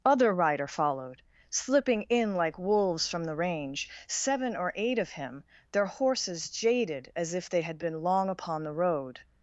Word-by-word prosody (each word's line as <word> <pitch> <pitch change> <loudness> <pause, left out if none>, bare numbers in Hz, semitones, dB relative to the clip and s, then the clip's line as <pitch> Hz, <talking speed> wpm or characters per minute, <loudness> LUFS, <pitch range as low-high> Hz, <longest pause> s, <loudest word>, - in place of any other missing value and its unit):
Other 255 -5 +6
rider 150 -6 +2
followed, 135 -4 -2 0.3
slipping 255 -5 +3
in 230 -4 +2
like 165 -3 0
wolves 185 -3 +2
from 170 -2 -3
the 160 -1 -4
range, 150 -5 -3 0.2
seven 260 -3 0
or 180 0 -2
eight 235 +5 0
of 190 - 0
him, 140 -1 -10 0.3
their 205 0 +4
horses 200 - -1
jaded 225 - 0
as 170 +1 -2
if 175 -1 -4
they 175 -2 +1
had 165 -1 -7
been 160 -1 -4
long 190 +2 +3
upon 165 -4 -4
the 150 -1 -6
road. 155 -6 -1
175 Hz, 170 wpm, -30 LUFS, 155-210 Hz, 0.3 s, Other